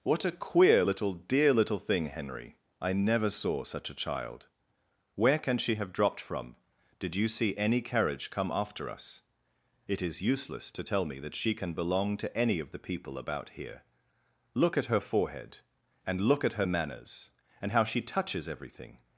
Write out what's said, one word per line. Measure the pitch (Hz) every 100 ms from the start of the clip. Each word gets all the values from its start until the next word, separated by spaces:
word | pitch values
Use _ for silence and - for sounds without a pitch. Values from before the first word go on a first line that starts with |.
"What | - 165
a | 185
queer | - - 170 180 110
little, | 92 95 101
dear | 90 - 135 151
little | 120 107 101
thing, | - 95 76
Henry! | 71 69 62 58 _ _ _
I | 92
never | 95 101 113 107
saw | - 92 73
such | 64 73 -
a | 73
child. | 78 67 58 62 - _ _ _ _ _ _ -
Where | 226 156
can | - 123
she | -
have | 107 95
dropped | 90 104 -
from? | - 73 62 58 _ _ _ _
Did | 87 87
you | 110
see | - 110 95
any | 107 123
carriage | 120 120 87 69 -
come | - 95
after | 78 104 - 67
us? | 52 - - _ _ _ _ _ _ -
It | 98
is | 90 78
useless | 101 135 - 62 -
to | -
tell | 82 101 82
me | 67
that | 76
she | - 110
can | 107 90
belong | 85 85 92 101 101
to | - 110
any | 120 87
of | 73
the | 76
people | - 90 - 67
about | 64 73 -
here. | - 65 55 _ _ _ _ _ _ _
Look | 120 165 151
at | 113
her | 107
forehead, | - 107 80 73 57 - _ _ _ _
and | - 92
look | 107 143
at | 123
her | -
manners, | 92 87 76 58 - - - _ _ _
and | 101
how | 117
she | 110 123
touches | 110 - 185 92 78
everything! | 69 65 - 58 - _